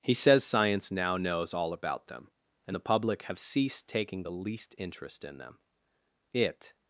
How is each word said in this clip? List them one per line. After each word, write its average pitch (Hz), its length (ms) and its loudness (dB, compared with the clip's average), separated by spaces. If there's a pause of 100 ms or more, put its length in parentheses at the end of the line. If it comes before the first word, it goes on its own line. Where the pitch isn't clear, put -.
He 131 140 2
says 139 280 8
science 104 460 2
now 92 260 0
knows 87 380 0
all 85 200 -2
about 78 340 -6
them, 60 220 -14 (360)
and 98 100 -4
the 95 60 -4
public 110 440 0
have 92 160 -8
ceased - 500 -2
taking 101 360 -4
the 85 100 -8
least 101 460 -8
interest 87 460 -10
in 71 140 -14
them. 62 200 -16 (760)
It 113 400 0 (160)